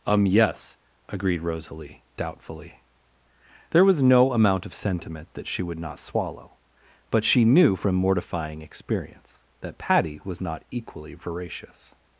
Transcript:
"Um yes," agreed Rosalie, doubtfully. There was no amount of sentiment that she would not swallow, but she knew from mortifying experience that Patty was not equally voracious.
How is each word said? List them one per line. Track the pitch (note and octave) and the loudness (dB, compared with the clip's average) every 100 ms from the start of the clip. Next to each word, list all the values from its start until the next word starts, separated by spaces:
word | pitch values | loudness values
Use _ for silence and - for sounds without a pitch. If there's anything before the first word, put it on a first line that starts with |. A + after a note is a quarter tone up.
"Um | - G#2 | 2 2
yes," | G2 G2+ G2+ - - - _ _ - | 4 4 2 -2 -14 -18 _ _ -10
agreed | F#2+ F#2+ F2 | -4 -2 -2
Rosalie, | E2 D#2+ D#2+ D#2+ D2 D2 _ - | -2 -6 -8 -14 -14 -18 _ -8
doubtfully. | E2 - - D#2+ D#2+ - _ _ _ _ _ _ _ - _ | -8 -8 -14 -14 -14 -20 _ _ _ _ _ _ _ -20 _
There | D#3+ G3 | 4 6
was | E3 | 6
no | C3 B2+ C3 | 6 6 6
amount | A#2+ G#2+ F#2+ F2 | 4 4 2 -4
of | |
sentiment | - G#2 F2+ - D#2+ D2+ | -6 -2 -2 -4 -12 -12
that | - - | -12 -8
she | - | -6
would | F2 E2 | -6 -6
not | E2 C#2+ | -8 -10
swallow, | - A2+ F2+ C#2+ B1+ _ _ _ _ _ _ | -4 -4 -4 -8 -18 _ _ _ _ _ _
but | A#2 | 0
she | - C3 | 2 4
knew | A2+ D3+ D3 | 6 6 6
from | F#2 G2+ | 2 0
mortifying | F#2 F#2+ F#2+ - F2 D#2 D#2 | 2 2 0 -2 -6 -6 -10
experience | D#2 - - G#2 D2 - - - _ _ | -14 -16 -4 -4 -4 -18 -20 -20 _ _
that | F2+ - | -14 -12
Patty | - F#3 E2+ D2 | 0 0 0 -8
was | G2 F2 | -10 -6
not | F2+ D#2+ _ | -6 -8 _
equally | B2 A2+ - D#2 | -10 -10 -14 -14
voracious. | D2 F2+ E2+ F2 - - - - _ _ | -10 -8 -8 -8 -12 -16 -20 -20 _ _